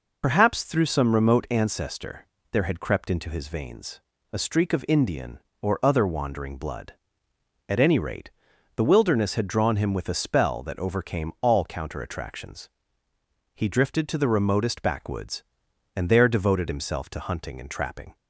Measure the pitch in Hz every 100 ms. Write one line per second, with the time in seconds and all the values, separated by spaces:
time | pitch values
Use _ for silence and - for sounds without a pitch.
0 | _ _ 139 147 233 - - 160 160 -
1 | 120 113 110 120 - 120 107 - 71 -
2 | - - _ _ _ 110 85 85 - 101
3 | - 87 80 80 71 80 65 57 - -
4 | _ _ _ 110 - 160 175 156 - 151
5 | 117 73 60 60 _ _ 101 101 135 135
6 | 98 78 69 69 69 69 73 58 50 -
7 | _ _ _ _ _ _ - 101 151 139
8 | 69 50 - _ _ _ _ - 113 202
9 | 196 123 104 - 98 110 110 107 104 95
10 | 90 85 - 143 90 58 71 - 92 92
11 | - 85 78 - 123 110 - - 80 73
12 | 57 - 57 - - - - _ _ _
13 | _ _ _ _ _ _ 110 120 135 156
14 | 151 151 135 107 101 101 113 - - 69
15 | - 58 53 - _ _ _ _ _ -
16 | 90 113 120 110 98 92 80 71 - 73
17 | - 80 - 85 - 64 69 - 65 64
18 | 50 -